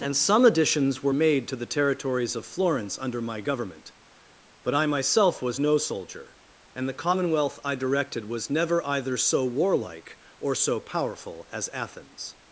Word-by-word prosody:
And 140 0 -1
some 210 - +6
additions 145 - +4
were 140 -1 +2
made 145 -2 +3
to 130 - -5
the 120 - -6
territories 130 -4 -1
of 115 - -8
Florence 135 - -1
under 125 -2 -4
my 115 -2 -6
government; 105 - -6 0.7
but - - -1
I 145 +2 +3
myself 150 +7 +3
was 125 +1 -3
no 150 +1 +3
soldier, 95 - -6 0.4
and 130 +1 -4
the 135 - -4
Commonwealth 170 -4 0
I 140 0 -1
directed 130 -3 -2
was 115 0 -5
never 170 +2 0
either 135 -3 -2
so 130 - +3
warlike 125 - -2 0.2
or - - -1
so - - +1
powerful - - -6
as - - -3
Athens. - - -9
140 Hz, 165 wpm, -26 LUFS, 120-150 Hz, 0.7 s, some